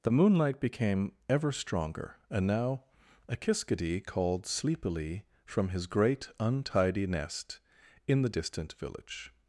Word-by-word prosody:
The 115 - +2
moonlight 155 - +6
became 105 -7 0 0.2
ever 145 +3 +3
stronger 80 - -4
and 95 -1 +1
now 125 +6 0 0.4
a 120 - -1
Kiskadee 100 - 0
called 90 +1 -1
sleepily 95 - -2 0.2
from 100 -4 0
his 90 -1 -3
great 110 +9 +2
untidy 105 -5 +2
nest 85 -6 -4 0.5
in 135 -1 +5
the 125 - +2
distant 80 -5 -4
village. - - -10
105 Hz, 125 wpm, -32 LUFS, 90-135 Hz, 0.5 s, moonlight